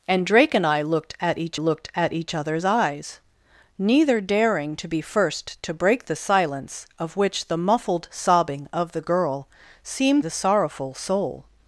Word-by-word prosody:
And 185 Hz, 0 st, +2 dB
Drake 240 Hz, -, +6 dB
and 215 Hz, -8 st, +3 dB
I 150 Hz, -1 st, +2 dB
looked 155 Hz, +1 st, -2 dB
at 170 Hz, -2 st, 0 dB
each 165 Hz, -2 st, -5 dB
looked 155 Hz, 0 st, -2 dB
at 170 Hz, -2 st, +1 dB
each 165 Hz, +1 st, -5 dB
other's 160 Hz, +3 st, -3 dB
eyes, 195 Hz, -9 st, 0 dB, 0.6 s
neither 245 Hz, +4 st, +4 dB
daring 200 Hz, -7 st, +1 dB
to 180 Hz, -, -8 dB
be 160 Hz, -1 st, -3 dB
first 195 Hz, -2 st, -2 dB
to 170 Hz, -, -6 dB
break 195 Hz, +10 st, +2 dB
the 160 Hz, -, -4 dB
silence 170 Hz, -9 st, -1 dB
of 165 Hz, +1 st, -7 dB
which 200 Hz, -1 st, 0 dB
the 165 Hz, -, -2 dB
muffled 195 Hz, -2 st, 0 dB
sobbing 155 Hz, -6 st, +1 dB
of 170 Hz, +1 st, -3 dB
the 160 Hz, -2 st, -5 dB
girl 155 Hz, -5 st, -1 dB, 0.4 s
seemed 275 Hz, +2 st, +2 dB
the 225 Hz, -, -3 dB
sorrowful 160 Hz, -7 st, 0 dB
soul. 190 Hz, +7 st, -3 dB
175 Hz, 170 wpm, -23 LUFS, 155-200 Hz, 0.6 s, Drake